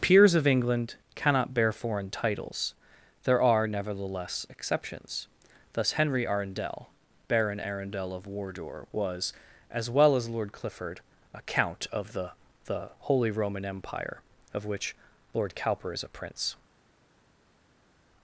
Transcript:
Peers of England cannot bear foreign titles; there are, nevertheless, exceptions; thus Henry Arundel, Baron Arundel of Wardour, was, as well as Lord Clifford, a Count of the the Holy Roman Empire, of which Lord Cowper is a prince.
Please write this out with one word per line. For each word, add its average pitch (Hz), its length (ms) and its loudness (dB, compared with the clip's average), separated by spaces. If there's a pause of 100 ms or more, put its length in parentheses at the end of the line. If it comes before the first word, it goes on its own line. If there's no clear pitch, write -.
Peers 190 320 10
of 151 140 4
England 120 480 2 (200)
cannot 131 380 2
bear 113 180 4
foreign 104 380 -4
titles; - 640 -4 (520)
there 127 140 4
are, 110 280 4
nevertheless, 98 800 -4
exceptions; - 800 -6 (460)
thus - 180 0
Henry 135 340 0
Arundel, 98 640 -4 (400)
Baron 107 320 2
Arundel 98 540 -4
of 92 120 -8
Wardour, 92 680 -8
was, 92 420 -4 (360)
as 120 200 -4
well 139 260 6
as 117 140 -2
Lord 110 240 -4
Clifford, 90 480 -8 (320)
a - 80 -16
Count 92 480 -2
of 104 220 -4
the 90 180 -4 (360)
the 95 320 -4
Holy 123 320 2
Roman 101 340 -2
Empire, - 580 -8 (300)
of 104 120 -4
which 104 300 -4 (380)
Lord 104 220 -2
Cowper 98 380 -2
is - 120 -6
a - 60 -12
prince. - 480 -8 (1700)